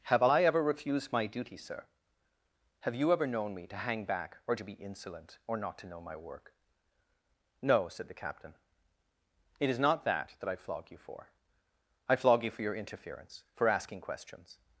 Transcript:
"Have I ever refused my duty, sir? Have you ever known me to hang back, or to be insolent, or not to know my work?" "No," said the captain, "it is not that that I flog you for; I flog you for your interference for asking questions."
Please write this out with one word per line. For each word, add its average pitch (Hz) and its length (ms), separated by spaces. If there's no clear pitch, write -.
"Have 120 180
I 143 200
ever 160 180
refused 143 520
my 113 120
duty, 117 300
sir? - 300
Have 117 140
you 151 180
ever 165 140
known 107 260
me 87 140
to 98 100
hang 110 260
back, 90 340
or 120 80
to 107 80
be 98 100
insolent, 95 640
or 113 80
not 101 220
to 104 100
know 85 140
my 82 140
work?" 78 400
"No," 120 260
said - 200
the - 120
captain, 76 360
"it 139 100
is 123 80
not 147 280
that 82 340
that 98 100
I 92 60
flog 82 340
you - 80
for; - 320
I 131 60
flog 120 280
you 113 60
for 110 140
your 104 120
interference 95 680
for 113 160
asking 98 320
questions." - 560